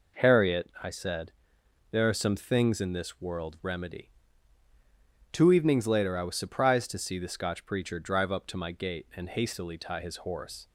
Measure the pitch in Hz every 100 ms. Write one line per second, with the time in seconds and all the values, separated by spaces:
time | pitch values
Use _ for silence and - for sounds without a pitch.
0 | _ - 127 123 95 87 - - 95 -
1 | 95 85 85 _ _ _ _ _ _ 113
2 | 113 101 107 101 - 123 120 107 95 90
3 | 82 - 90 85 80 80 92 90 90 -
4 | - _ _ _ _ _ _ - _ _
5 | _ _ - - 165 180 156 135 110 107
6 | 98 90 87 - 92 - 131 127 - 90
7 | - 92 87 - 90 85 - 98 87 85
8 | 82 95 95 95 - 92 85 87 92 82
9 | - - 87 - 113 - 87 82 - 87
10 | 85 - - 82 60 - -